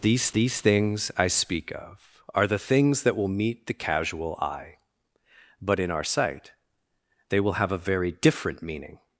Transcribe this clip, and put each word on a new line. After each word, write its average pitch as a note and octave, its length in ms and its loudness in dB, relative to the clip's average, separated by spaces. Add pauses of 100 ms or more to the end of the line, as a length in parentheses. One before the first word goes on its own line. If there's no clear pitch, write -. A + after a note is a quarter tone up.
"These A2+ 320 2
these A#2+ 300 0
things G#2 560 2
I F#2 100 4
speak - 460 -2
of - 500 -18 (100)
are G2+ 140 4
the G2+ 120 0
things C#3 440 2
that G#2+ 140 2
will G2 240 -2
meet A#2 260 -2
the A2+ 60 -6
casual E2 680 -4
eye; C#2+ 360 -8 (840)
but F#2+ 200 0
in F2+ 100 -2
our D#2 140 -2
sight E2 480 -4 (760)
they G2 100 2
will G2+ 180 0
have G2 140 0
a F2 140 -4
very F2+ 260 0
different - 500 0
meaning. D#2 380 -12 (180)